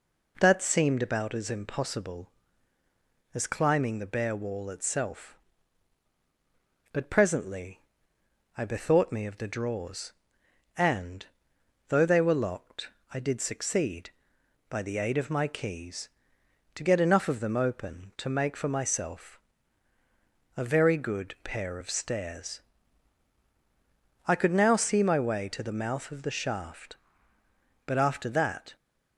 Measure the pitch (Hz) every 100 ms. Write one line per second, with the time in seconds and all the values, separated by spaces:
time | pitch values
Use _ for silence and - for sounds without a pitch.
0 | _ _ _ - 185 185 - - 151 131
1 | 120 113 107 117 104 110 101 - 127 120
2 | 95 90 - _ _ _ _ _ _ _
3 | _ _ _ 123 - - 156 147 123 110
4 | 98 120 117 107 104 98 98 92 - 143
5 | 110 - - - _ _ _ _ _ _
6 | _ _ _ _ _ _ _ _ _ 151
7 | - - 196 147 95 95 92 - _ _
8 | _ _ _ _ _ - 110 113 - 165
9 | - 110 104 104 107 117 117 110 87 90
10 | - _ _ _ _ _ _ - 175 110
11 | 87 92 - _ _ _ _ _ _ 139
12 | 165 175 165 156 104 90 _ - - _
13 | _ 131 131 123 - - - 196 135 85
14 | - _ _ _ _ _ _ 110 98 101
15 | 107 139 131 151 147 - 113 85 87 -
16 | - _ _ _ _ _ _ - 156 180
17 | 170 190 - 123 110 117 127 120 92 85
18 | 98 - 131 135 143 - 147 139 127 -
19 | 85 85 - - _ _ _ _ _ _
20 | _ _ _ _ _ - 120 156 160 165
21 | 120 101 92 - - 113 92 90 90 -
22 | - 113 87 85 - - _ _ _ _
23 | _ _ _ _ _ _ _ _ _ _
24 | _ _ - 175 180 185 214 226 - 208
25 | 196 160 117 107 98 - 113 107 110 131
26 | - 143 139 - 139 104 85 - - -
27 | _ _ _ _ _ _ _ _ - 131
28 | 139 139 127 135 143 - - - _ _
29 | _